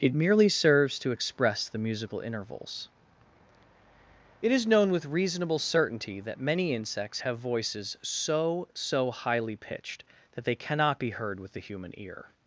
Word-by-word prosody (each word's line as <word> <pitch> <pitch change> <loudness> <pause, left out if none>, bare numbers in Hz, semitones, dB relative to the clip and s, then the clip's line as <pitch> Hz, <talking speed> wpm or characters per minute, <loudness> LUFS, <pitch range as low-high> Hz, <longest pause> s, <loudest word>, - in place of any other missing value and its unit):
It 135 0 +3
merely 205 +7 +6
serves 145 -6 +5
to 130 - -2
express 120 - 0
the - - -9
musical 110 -1 -4
intervals. 110 -3 -9 1.5
It 225 - +2
is 260 -3 +4
known 210 -3 +6
with 170 -4 0
reasonable 175 +1 -1
certainty 115 -11 0
that 115 - -9
many 155 +3 +1
insects 110 -2 -5
have 125 -3 -3
voices 115 -4 -4
so 165 +3 -1
so 130 -2 -1
highly 115 -3 -2
pitched - - -11 0.3
that 120 - -9
they 120 - +1
cannot 150 +3 0
be 125 - -2
heard 100 -3 -6
with 95 +1 -15
the - - -9
human 100 -7 -12
ear. - - -14
130 Hz, 155 wpm, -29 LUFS, 110-165 Hz, 1.5 s, merely